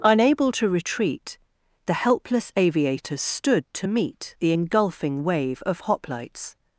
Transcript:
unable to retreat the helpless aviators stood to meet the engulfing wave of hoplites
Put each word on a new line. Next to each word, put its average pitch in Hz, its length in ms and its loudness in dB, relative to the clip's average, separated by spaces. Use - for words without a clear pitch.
unable 247 500 4
to 226 140 0
retreat 180 680 -2
the 180 80 0
helpless 240 640 0
aviators 151 640 0
stood - 540 0
to - 120 -6
meet 202 540 -4
the 165 140 2
engulfing 165 720 0
wave 143 380 -2
of - 220 -4
hoplites - 760 -6